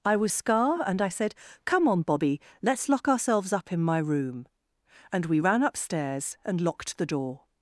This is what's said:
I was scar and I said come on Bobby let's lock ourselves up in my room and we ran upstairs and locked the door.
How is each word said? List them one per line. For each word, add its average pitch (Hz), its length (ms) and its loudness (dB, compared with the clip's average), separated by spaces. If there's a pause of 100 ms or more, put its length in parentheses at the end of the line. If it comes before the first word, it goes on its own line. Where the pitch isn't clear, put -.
I 208 120 4
was 208 180 0
scar 254 560 2
and 190 160 0
I 196 60 0
said 208 260 -4 (300)
come 349 240 4
on 180 140 2
Bobby 147 380 0 (220)
let's 240 260 -2
lock 285 200 2
ourselves 214 440 0
up 190 200 -4
in 170 100 0
my 165 160 2
room 139 480 -2 (640)
and 185 140 -2
we 160 140 2
ran 190 260 2
upstairs 143 840 -4
and 180 160 -2
locked - 360 -4
the - 80 -2
door. 135 380 -6 (200)